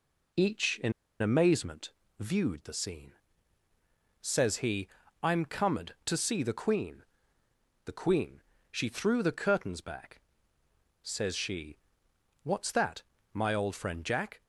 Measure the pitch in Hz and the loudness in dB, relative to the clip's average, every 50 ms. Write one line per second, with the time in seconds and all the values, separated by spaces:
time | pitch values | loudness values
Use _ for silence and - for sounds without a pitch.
0 | _ _ _ _ _ _ _ - 185 208 220 - - - - - - 117 113 _ | _ _ _ _ _ _ _ 2 2 2 2 0 -2 -2 0 0 -2 -2 -2 _
1 | _ _ _ _ 107 104 117 151 175 175 165 - - 87 78 - - - _ _ | _ _ _ _ 2 4 6 6 8 6 6 4 0 -8 -10 -12 -16 -18 _ _
2 | _ _ _ - 107 107 165 208 190 113 82 71 _ - - - - 101 87 76 | _ _ _ -10 -4 -2 0 2 2 0 -2 -4 _ -10 -6 -6 -6 -6 -8 -12
3 | 71 71 - _ _ _ _ _ _ _ _ _ _ _ _ _ _ _ _ _ | -14 -20 -20 _ _ _ _ _ _ _ _ _ _ _ _ _ _ _ _ _
4 | _ _ _ _ - - - 156 131 110 - - - 117 104 98 95 - - - | _ _ _ _ -6 -2 2 4 4 2 2 0 0 0 0 -2 -4 -8 -14 -20
5 | _ - _ _ - 160 170 170 160 - - - 202 196 147 101 85 - - _ | _ -20 _ _ 0 0 2 0 0 -2 -2 0 2 2 2 0 -4 -8 -16 _
6 | _ - 175 156 - - 247 190 123 117 110 - - - 220 185 104 82 71 69 | _ -4 -2 -2 0 0 0 0 0 -2 -2 -2 0 2 2 2 0 -6 -10 -16
7 | - _ _ _ _ _ _ _ _ _ _ _ _ _ _ _ _ - - - | -20 _ _ _ _ _ _ _ _ _ _ _ _ _ _ _ _ -12 -12 -2
8 | - 170 190 156 98 69 67 69 _ _ _ _ _ _ - - 139 110 - - | 2 2 2 2 2 -2 -8 -20 _ _ _ _ _ _ -6 -4 -4 -4 -4 0
9 | - 202 240 247 208 165 - - - 196 202 180 - 101 87 85 - - 76 65 | 0 2 2 4 2 0 0 0 2 2 2 2 0 -6 -8 -8 -8 -10 -12 -12
10 | - - - - _ _ _ _ _ _ _ _ _ _ _ _ _ _ _ _ | -12 -18 -20 -20 _ _ _ _ _ _ _ _ _ _ _ _ _ _ _ _
11 | _ - - - 110 95 87 - - - 98 85 76 76 76 _ _ _ _ _ | _ -10 -4 -2 -2 -2 -2 -4 -4 -4 -6 -6 -8 -10 -16 _ _ _ _ _
12 | _ _ _ _ _ _ _ _ _ 143 185 - - - - 240 202 95 - - | _ _ _ _ _ _ _ _ _ -4 -4 -2 -4 0 2 2 2 2 -2 -12
13 | - _ _ _ _ _ _ 98 110 107 107 104 101 101 95 - - 98 85 85 | -18 _ _ _ _ _ _ 0 0 2 2 2 0 0 -2 -4 -4 -4 -4 -4
14 | 82 - 117 135 202 208 - - _ | -2 -2 0 0 -2 -4 -10 -20 _